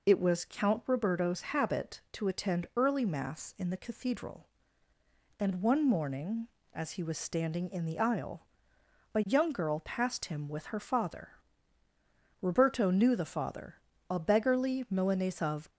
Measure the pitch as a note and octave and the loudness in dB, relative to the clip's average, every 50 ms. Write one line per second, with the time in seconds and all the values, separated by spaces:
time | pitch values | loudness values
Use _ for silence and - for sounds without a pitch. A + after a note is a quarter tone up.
0 | _ G3+ G3 - F3+ F3+ F3 E3+ - _ - - - G3+ G#3+ A#3+ - - B3+ A#3 | _ 6 6 6 6 2 2 2 -2 _ -6 0 0 0 0 0 0 -2 0 0
1 | G#3+ F#3+ F3+ E3+ F3 F3 F3 - - - - D4 B3+ F#3 - B2+ - - - - | 2 0 2 2 0 0 -2 -4 -6 -4 0 0 0 0 0 -4 -4 -6 -12 -18
2 | _ _ - - A3 G3 F#3 - - G#3 F3 F3 F3 - _ A#3 B3+ C#4 C#4 C#4 | _ _ -8 -2 -2 -2 -2 -2 -2 0 0 0 -2 -2 _ 2 2 2 2 0
3 | B3 G3 D#3 C#3 C3+ C#3+ D#3 - - - - - F#3 F3 F#3 - - - A#3+ - | 0 0 0 -2 -4 -6 -8 -10 -14 -16 -8 -6 -4 -4 -4 -6 -8 -12 -10 -6
4 | - B3 B3 - - - - - - _ _ _ _ _ _ _ _ _ _ _ | -4 -4 -4 -4 -6 -10 -12 -14 -20 _ _ _ _ _ _ _ _ _ _ _
5 | _ _ _ _ _ _ _ - G#3 G3 F#3 F3+ F#3+ A3+ C4+ D#4 D4+ C4+ A3 E3 | _ _ _ _ _ _ _ -2 -2 -2 -2 0 2 2 4 4 4 4 4 2
6 | D3+ C#3 C3+ C3+ D3+ F#3 A3+ A3+ A3+ - _ _ _ _ _ - D#3+ - - - | 0 -2 -4 -4 -4 -4 -4 -6 -6 -10 _ _ _ _ _ -6 -6 -6 -4 -6
7 | E3+ D#3 D#3+ - - - - E3 E3 E3 D#3+ F3 F3+ F3 - F3 E3 D#3+ D#3+ - | -4 -4 -4 -6 -6 -4 -2 -2 -2 0 -2 -2 -4 -4 -4 -4 -4 -4 0 0
8 | A3 A#3+ A#3 E3+ - - - E3 _ _ _ _ _ _ _ _ _ _ _ _ | 2 2 2 0 -2 -6 -8 -12 _ _ _ _ _ _ _ _ _ _ _ _
9 | _ _ _ A3 G#3 G3 A3+ C#4+ E4 E4+ B3+ - E3 D#3 D3+ D#3 _ - - - | _ _ _ -2 0 4 4 4 4 2 0 -2 0 0 0 -2 _ -8 -2 -2
10 | A#3+ B3 - - - - D#3 D3 D3 C#3+ D3+ D3+ - - - G#3 - - B3+ B3 | -2 -2 -2 -6 -8 -6 -6 -6 -6 -6 -6 -8 -6 -6 -8 -8 -4 -2 0 0
11 | G#3 E3 - - - - - - _ _ _ _ _ _ _ _ _ _ _ _ | 0 -2 -6 -10 -16 -18 -20 -20 _ _ _ _ _ _ _ _ _ _ _ _
12 | _ _ _ _ _ _ _ _ - F3+ F3 - C4 C4 - - G#3+ F#3 F3+ F#3+ | _ _ _ _ _ _ _ _ -2 2 6 6 6 6 6 2 2 4 4 6
13 | A3+ B3+ B3 F#3+ D#3 - - D#3+ C3+ - - - - - - _ _ _ _ _ | 6 4 4 2 -2 -4 -4 -4 -4 -4 -6 -8 -12 -12 -16 _ _ _ _ _
14 | _ _ F3+ F3 D#3+ G#3 G#3 A3 G#3+ B3+ B3+ B3+ B3+ C4 C4 C4 B3+ _ F#3+ F#3 | _ _ -4 -2 2 4 4 4 4 2 2 2 0 0 -2 -4 -4 _ -2 0
15 | F#3 F#3+ G3 F#3 F#3 F#3 F3 - E3+ D3+ D3+ D3+ D#3 - _ | 2 2 0 0 -2 -2 -2 -2 -2 -2 -2 -4 -8 -12 _